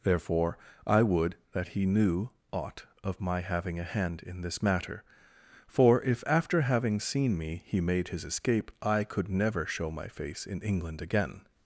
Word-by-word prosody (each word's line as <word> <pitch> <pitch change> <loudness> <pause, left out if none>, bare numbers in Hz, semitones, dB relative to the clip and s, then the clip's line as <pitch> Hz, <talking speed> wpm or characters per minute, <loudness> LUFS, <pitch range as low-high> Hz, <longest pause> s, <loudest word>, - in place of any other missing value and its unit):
Therefore 85 -2 +1 0.3
I 105 +1 +6
would 85 -5 +2 0.2
that 90 -1 -3
he 100 -1 -1
knew 100 +1 +3 0.2
aught - - -6 0.2
of 95 +2 -5
my 90 -1 -1
having 90 -1 -3
a - - -4
hand 85 -2 -3
in 90 0 -10
this 90 0 -4
matter, 95 -4 0 0.6
for 125 -1 +7
if 125 -2 0
after 165 +2 +4
having 120 -6 +2
seen 125 -1 +1
me 80 +2 -6
he 100 - -1
made 90 +1 0
his - - -6
escape 115 -4 0
I 105 0 +2
could 105 - -4
never 95 -4 +1
show 80 0 -3
my 80 -1 -8
face - - -8
in - - -7
England 85 -7 -3
again. - - -1
95 Hz, 175 wpm, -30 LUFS, 85-110 Hz, 0.6 s, for